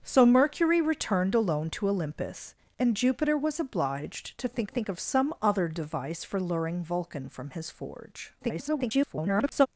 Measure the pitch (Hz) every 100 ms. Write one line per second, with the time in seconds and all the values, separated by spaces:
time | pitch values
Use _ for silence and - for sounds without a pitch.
0 | - 269 240 247 294 - 330 339 311 311
1 | - 185 185 233 196 151 156 - 202 202
2 | 151 - 170 - - _ _ _ 247 214
3 | 247 - 302 302 302 294 277 185 139 139
4 | 160 - - - 247 - 208 - 214 -
5 | - 262 277 - 208 196 170 160 151 147
6 | 135 160 - 196 180 165 165 175 160 175
7 | 170 147 131 - 143 170 160 - - -
8 | - - - _ 233 165 - 302 240 269
9 | 294 160 165 196 269 - 269